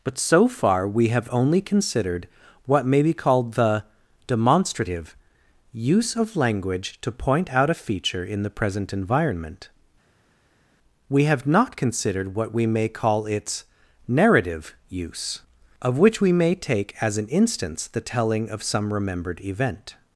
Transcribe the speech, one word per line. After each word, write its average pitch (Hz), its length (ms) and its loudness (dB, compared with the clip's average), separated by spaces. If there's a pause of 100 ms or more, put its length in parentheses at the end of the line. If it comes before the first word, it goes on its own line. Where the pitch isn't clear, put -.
But - 140 -6
so 190 300 6
far 98 400 2
we 110 220 2
have 120 220 0
only 135 300 2
considered 104 640 -2 (380)
what 131 200 2
may 135 160 4
be 156 120 2
called 127 400 0
the" 107 300 0 (440)
demonstrative" 113 880 0 (560)
use 147 440 0
of 226 200 -2
language 95 680 -2
to 120 100 -6
point 139 420 -2
out 135 160 2
a 165 60 0
feature 92 500 -6
in 101 180 -4
the 104 60 -4
present 101 440 -4
environment, 98 760 -4 (1400)
we 139 160 4
have 147 200 0
not 185 340 2
considered 95 580 -2
what 110 200 -4
we 117 120 2
may 110 220 0
call 107 380 0
its" - 380 -6 (440)
narrative" 120 680 2 (160)
use, - 500 -8 (420)
of 127 160 0
which 220 220 4
we 190 120 4
may 175 220 2
take 113 460 -4
as 107 180 -2
an 107 100 -4
instance 147 600 -2
the - 120 -6
telling 110 520 -2
of 107 120 -8
some 104 300 -2
remembered 92 480 -4
event. 101 560 -6 (200)